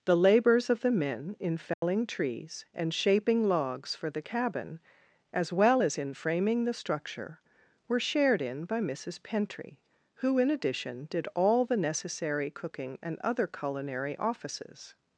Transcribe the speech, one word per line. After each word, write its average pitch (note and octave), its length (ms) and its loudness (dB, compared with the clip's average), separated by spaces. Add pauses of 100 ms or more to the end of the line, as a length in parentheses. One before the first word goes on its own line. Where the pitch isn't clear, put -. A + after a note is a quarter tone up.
The F3+ 120 6
labors A#3 540 6
of A#3 100 2
the B3 80 0
men D3 500 0
in E3 180 0
felling F3+ 500 -2
trees D3+ 680 -6
and E3 180 -2
shaping G#3+ 560 2
logs C#3 460 0
for - 160 -6
the D3+ 140 -6
cabin, F3 560 -4 (520)
as F3+ 220 -2
well A3+ 300 6
as D#3+ 180 0
in C#3 140 -4
framing G3 500 0
the A#3 100 -2
structure, - 680 -6 (480)
were A#3+ 100 0
shared C4 420 2
in C3+ 220 -4
by A3 160 -4
Missus E3+ 400 -4
Pentry, - 600 -6 (340)
who C4 240 0
in B3+ 120 4
addition C3+ 600 -4
did E3+ 240 -2
all A3 300 4
the A#3+ 120 0
necessary D3+ 720 -2
cooking C3+ 520 -8
and E3 240 -6
other A#3 220 0
culinary C#3 720 -4
offices. - 760 -8 (240)